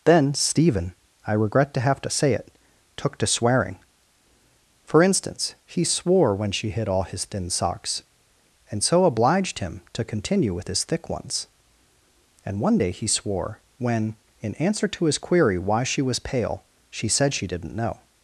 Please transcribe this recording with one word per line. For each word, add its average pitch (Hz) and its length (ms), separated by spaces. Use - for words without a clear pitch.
Then 151 280
Stephen 107 600
(I 110 60
regret 110 420
to 135 40
have 135 220
to 135 80
say 139 240
it) - 160
took - 220
to 107 80
swearing. 120 500
For 156 200
instance, - 500
he - 200
swore 170 520
when 101 160
she 104 200
hid 104 180
all 95 140
his - 220
thin 90 260
socks - 500
and 135 120
so 180 220
obliged 151 540
him 87 220
to 120 100
continue 110 520
with 92 120
his - 180
thick - 220
ones. - 400
And 101 160
one 196 200
day 92 140
he 107 160
swore 98 520
when, 113 380
in 104 160
answer 208 320
to - 180
his 147 120
query 131 400
why 104 260
she - 180
was 127 180
pale, - 440
she - 200
said 143 240
she - 140
didn't 85 280
know. 110 240